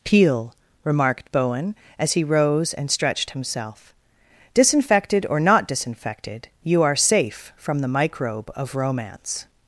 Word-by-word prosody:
Peel," 135 - +3 0.3
remarked 140 -4 0
Bowen 135 +9 -2 0.2
as 155 -1 +1
he 170 - +1
rose 155 +1 +1
and 145 -1 -7
stretched 145 0 0
himself," 120 -5 -8 0.6
disinfected 245 -6 +4
or 150 +1 0
not 205 +7 +5
disinfected, 115 -4 -7
you 170 0 +3
are 145 -1 +2
safe 170 - +2
from 150 -2 -4
the 135 - -3
microbe 130 -5 -3
of 135 -1 -8
romance." 130 -5 -5
145 Hz, 130 wpm, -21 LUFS, 125-165 Hz, 0.6 s, not